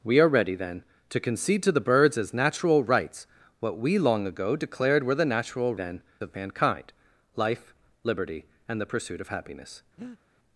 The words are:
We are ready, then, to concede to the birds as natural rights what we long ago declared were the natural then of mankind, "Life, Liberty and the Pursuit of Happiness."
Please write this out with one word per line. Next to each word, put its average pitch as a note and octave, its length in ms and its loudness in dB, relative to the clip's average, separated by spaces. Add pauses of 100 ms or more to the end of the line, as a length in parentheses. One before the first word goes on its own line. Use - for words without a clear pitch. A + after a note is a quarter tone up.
We A#2+ 160 6
are D#3+ 100 8
ready, G#2 260 2
then, F2+ 280 -8 (260)
to B2+ 100 -2
concede F3 440 0
to G3 80 4
the C#3+ 100 0
birds C3 360 4
as G#2 160 -4
natural D3 500 2
rights G#2+ 440 0 (320)
what G#2 180 -4
we D3+ 220 0
long A2+ 260 2
ago F#2+ 300 -4
declared C#3+ 480 0
were B2+ 120 0
the D#3+ 100 0
natural A#2+ 500 -2
then F2+ 280 -8 (180)
of - 140 -10
mankind, G2 580 -4 (440)
"Life, A2+ 400 -4 (260)
Liberty F2+ 440 -4 (220)
and A2+ 120 -4
the G#2 60 -4
Pursuit - 340 -6
of - 80 -12
Happiness." D2 560 -12 (720)